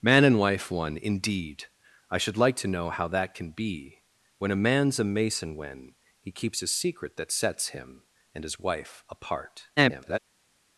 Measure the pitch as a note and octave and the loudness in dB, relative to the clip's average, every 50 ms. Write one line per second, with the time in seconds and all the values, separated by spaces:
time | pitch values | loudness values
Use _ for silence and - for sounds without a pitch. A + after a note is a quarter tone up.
0 | - A#2 C3 C#3 C#3+ C#3 A#2+ G#2+ G2+ G2 G2 F#2+ - - F#2 F2 D#2+ D#2 D2+ C#2+ | 6 8 8 10 10 8 8 6 6 4 2 0 -2 -4 -2 -2 -2 -2 -4 -4
1 | - G#2 G#2 F#2+ F#2 A2 G2+ F#2 E2 D#2 D2 - - - _ _ _ - _ _ | -2 -2 -2 0 0 -2 -2 -2 -4 -6 -10 -14 -18 -20 _ _ _ -20 _ _
2 | _ _ F2+ F2+ - - F#2+ G#2+ A#2+ C3 B2+ - - G#2 F#2 F2 E2+ E2 D#2+ - | _ _ -2 -2 -2 -2 2 4 4 4 2 0 -4 -2 -2 -2 -2 -4 -4 -4
3 | F2 E2 F#2 F#2+ F#2+ F#2 - - F2+ E2 D#2 - A2 G#2+ F#2 D2+ C#2 C#2 - _ | -4 0 0 -2 -2 -2 -6 -10 -12 -10 -6 -6 -6 -4 -6 -6 -10 -14 -20 _
4 | _ _ _ _ _ _ _ _ G2 G2 G2+ G2 G#2 A#2 C3 C#3 C#3+ C#3 C3 - | _ _ _ _ _ _ _ _ -2 0 2 4 4 4 4 4 4 2 2 2
5 | A2 G2+ G2+ G#2+ A2 A2 - - F#2 D#2+ D#2 D2+ D2+ C#2+ C2+ C2+ C2 B1+ _ _ | 0 0 2 0 0 0 -2 -4 -6 -8 -10 -10 -10 -12 -12 -14 -18 -20 _ _
6 | _ _ _ _ _ F#2+ - - - A2+ - - F#2 F2 - - - F3+ - - | _ _ _ _ _ -14 -10 -6 -6 -6 -4 -4 -4 -4 -4 -2 -2 -4 -4 -4
7 | - D2 _ - D#2 - - - - G#2 D#2+ - - - - C#2 B1+ B1+ C2 C2 | -12 -10 _ -10 -6 -4 -2 -2 0 -2 -2 -2 -6 -6 -6 -12 -14 -14 -20 -20
8 | _ _ _ _ _ _ _ D#2+ D#2 D#2 - - - F#2+ E2+ D#2 C#2+ - - - | _ _ _ _ _ _ _ -10 -10 -10 -10 -4 -2 -2 -2 -2 -6 -14 -18 -20
9 | _ - - _ - - - C#2 - - _ - - _ _ D3 C#3+ B2+ - - | _ -20 -18 _ -6 -6 -6 -6 -6 -12 _ -20 -20 _ _ 4 4 4 2 -2
10 | - - - G#2+ _ _ _ _ _ _ _ _ _ _ _ | -8 -6 -6 -6 _ _ _ _ _ _ _ _ _ _ _